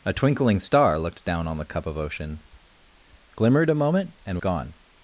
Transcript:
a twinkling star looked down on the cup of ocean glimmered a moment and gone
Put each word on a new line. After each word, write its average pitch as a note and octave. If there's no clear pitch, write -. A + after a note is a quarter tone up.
a G2
twinkling C3+
star B2
looked E2
down E2+
on D#2+
the D#2
cup D#2+
of D#2
ocean D2+
glimmered D#3+
a D#3
moment E3
and F2+
gone E2+